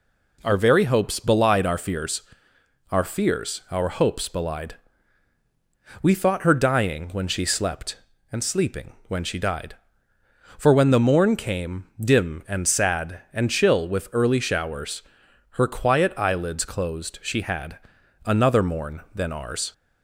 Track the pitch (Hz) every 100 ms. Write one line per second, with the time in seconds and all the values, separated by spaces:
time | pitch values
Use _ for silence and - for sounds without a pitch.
0 | _ _ _ _ 113 98 113 160 156 123
1 | 98 - - 110 110 101 90 87 - 82
2 | 80 - _ - _ _ _ _ _ 95
3 | 87 - 202 78 57 - _ 92 90 -
4 | 139 - - 90 85 78 80 - _ _
5 | _ _ _ _ _ _ _ _ - -
6 | 165 190 190 190 170 147 131 131 98 78
7 | 90 98 92 - 90 - 98 76 - -
8 | _ _ _ 117 - 185 180 76 - -
9 | - 92 87 92 98 82 - - _ _
10 | _ _ _ _ - - 151 139 139 123
11 | 120 147 196 226 - 90 87 92 - -
12 | 110 135 82 78 - 98 87 - 98 85
13 | 82 95 _ 107 117 - 202 110 85 95
14 | - 120 120 127 117 87 80 73 76 -
15 | _ _ _ _ _ - 123 - 123 135
16 | 180 - 98 92 87 82 - - 87 80
17 | 82 - - 113 - 85 73 - _ _
18 | _ _ 110 107 127 117 90 80 76 78
19 | - - 87 76 62 - - _ _ _